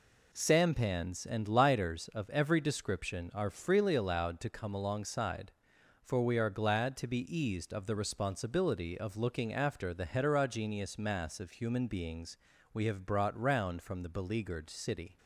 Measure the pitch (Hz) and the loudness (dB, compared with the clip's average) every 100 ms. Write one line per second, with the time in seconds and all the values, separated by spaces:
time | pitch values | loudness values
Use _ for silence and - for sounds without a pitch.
0 | _ _ _ - - 160 175 139 110 90 | _ _ _ -4 6 6 6 4 2 2
1 | 87 92 - 117 104 113 139 123 87 82 | -2 -6 -4 -2 4 6 8 6 2 -2
2 | - 113 101 143 147 165 147 - - 92 | -6 -8 -2 0 4 4 2 -2 -2 -2
3 | - 92 87 101 104 - - 196 202 143 | -2 -6 -6 -2 -4 -2 2 4 4 2
4 | 95 87 85 87 113 - 107 101 101 104 | 2 2 0 -2 -8 -6 -6 -2 -2 -2
5 | 104 - 104 90 98 _ _ _ - _ | -4 -4 -2 -4 -10 _ _ _ -20 _
6 | - 127 120 117 107 101 107 107 127 131 | -2 0 2 4 2 2 2 4 2 -4
7 | 120 123 - 165 135 90 - 107 95 104 | -4 -2 -2 -2 0 -2 -4 -6 -2 -2
8 | 104 - 101 95 117 160 180 95 85 90 | -2 -2 -2 -2 -2 0 0 0 -4 -4
9 | 107 104 120 - 113 107 143 - 92 85 | -6 -2 -2 -2 -2 0 -2 -2 -6 -4
10 | 90 131 147 143 139 113 107 104 98 - | -2 0 2 2 2 0 -2 -2 -4 -4
11 | 107 98 80 - 92 - 117 123 120 95 | -2 -2 -4 -8 -12 -6 -2 0 0 -2
12 | 82 82 82 - _ - _ 113 110 98 | -4 -6 -10 -16 _ -20 _ -2 -2 -2
13 | 92 101 101 - 123 135 95 85 - 92 | 0 2 2 0 0 2 0 -4 -6 -6
14 | 87 101 92 113 92 82 78 - - 92 | -4 -6 -2 -2 -2 -6 -8 -8 -6 -6
15 | 85 - | -8 -16